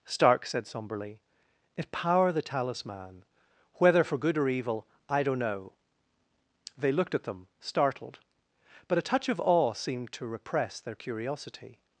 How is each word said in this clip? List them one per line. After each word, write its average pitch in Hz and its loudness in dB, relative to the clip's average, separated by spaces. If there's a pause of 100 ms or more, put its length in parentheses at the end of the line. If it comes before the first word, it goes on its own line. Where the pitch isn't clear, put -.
Stark 127 6
said 117 -4
somberly, 104 -8 (580)
"It - -8
power, 180 2
the 160 0
Talisman. 104 -6 (520)
Whether 175 8
for 151 0
good 156 0
or 143 2
evil, 120 -2 (220)
I 143 2
don't 131 0
know." 101 -4 (1040)
They 139 0
looked 175 0
at 147 -2
them, 92 -10 (120)
startled. 131 -2 (680)
But 175 2
a 170 2
touch - 0
of 180 -2
awe 165 4
seemed 123 -6
to - -10
repress 113 -4
their 113 -10
curiosity. 117 -8 (180)